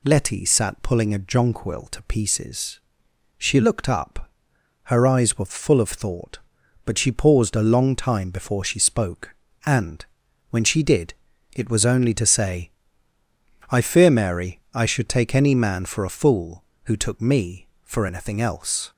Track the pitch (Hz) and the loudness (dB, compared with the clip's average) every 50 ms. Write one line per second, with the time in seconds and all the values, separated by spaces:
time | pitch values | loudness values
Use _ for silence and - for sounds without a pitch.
0 | - 139 151 143 - - 107 95 90 - - - 113 95 - _ - - 127 117 | 2 4 2 2 2 0 -6 -4 -2 0 0 0 0 -2 -4 _ -2 0 0 0
1 | 113 104 104 101 95 - - 127 120 123 113 - - 95 80 - - - - - | 0 0 -2 -4 -6 0 0 2 2 2 0 -4 -6 -8 -8 -8 -10 -14 -16 -16
2 | - - - 110 107 101 - - - - - - - - - _ _ _ _ _ | -8 -6 -4 -4 -2 -4 -4 -6 -6 -12 -10 -10 -10 -10 -12 _ _ _ _ _
3 | _ _ _ _ _ _ _ _ - - - 135 113 117 104 - - - 123 82 | _ _ _ _ _ _ _ _ -4 2 2 4 4 4 0 0 -2 -2 -2 -2
4 | 69 _ _ - - _ _ _ _ _ _ _ _ _ _ _ _ - 123 120 | -4 _ _ -12 -12 _ _ _ _ _ _ _ _ _ _ _ _ 0 2 4
5 | 123 131 131 127 123 - - - 120 - - - - - 147 127 107 - - - | 4 4 4 4 2 0 0 -4 -8 -8 -8 -8 2 2 4 4 4 0 -4 -6
6 | - 101 87 87 - - - - - _ _ _ _ _ _ _ _ - 104 - | -6 -6 -6 -8 -12 -18 -20 -20 -20 _ _ _ _ _ _ _ _ -4 -4 -2
7 | - 131 117 - - 151 151 127 113 - - 113 107 110 117 123 131 135 131 - | -2 -2 -2 4 4 6 6 6 4 2 0 0 2 4 4 4 2 2 0 -2
8 | - 131 117 101 95 92 90 95 - - 104 98 92 - - 120 - - - 139 | -2 -2 -2 -2 -4 -6 -8 -10 -8 -6 -6 -6 -6 -6 -4 -2 -2 -2 0 -2
9 | 110 90 85 _ - - _ _ _ _ _ _ - 151 143 123 95 82 76 - | -4 -4 -6 _ -18 -20 _ _ _ _ _ _ -2 0 0 0 0 -4 -10 -16
10 | - _ _ _ _ _ _ _ _ _ - 117 113 - - 160 147 - 143 90 | -20 _ _ _ _ _ _ _ _ _ -2 0 0 0 0 0 2 2 2 2
11 | 85 - - _ _ _ _ _ _ _ - - 117 - 117 107 107 123 123 127 | 0 -8 -16 _ _ _ _ _ _ _ -10 -8 -6 -2 0 2 2 2 2 2
12 | 123 117 107 - 117 - - - 104 95 90 90 85 - _ _ _ _ _ _ | 2 0 0 0 0 0 2 0 0 -4 -6 -8 -10 -14 _ _ _ _ _ _
13 | _ _ _ _ _ _ _ _ _ _ _ _ - - 131 123 117 - - 170 | _ _ _ _ _ _ _ _ _ _ _ _ -8 -2 0 0 0 4 6 6
14 | 180 175 139 117 104 92 87 87 90 92 - _ _ _ - 120 117 107 - - | 8 8 6 4 2 0 -2 -4 -4 -6 -10 _ _ _ -4 -2 -2 -2 0 -4
15 | 117 - - 127 117 - - 131 139 143 135 123 113 101 92 92 90 - - - | -4 -2 0 0 0 2 2 2 4 4 4 2 2 0 -2 -4 -6 -6 -6 -6
16 | 98 92 - - - 147 123 95 85 80 87 - _ _ _ _ _ - 107 104 | -6 -6 -6 2 2 2 2 2 -2 -8 -14 -18 _ _ _ _ _ -4 -4 -2
17 | - 120 110 _ 110 123 143 131 95 87 92 95 - _ _ _ _ - - 120 | -2 -6 -6 _ 0 0 0 0 0 -4 -10 -16 -20 _ _ _ _ -8 -4 -4
18 | 104 95 90 90 - - 104 107 120 110 82 - - - - - - - _ | -4 -4 -6 -8 -10 -8 -6 -4 -4 -4 -6 -8 -8 -8 -6 -6 -8 -10 _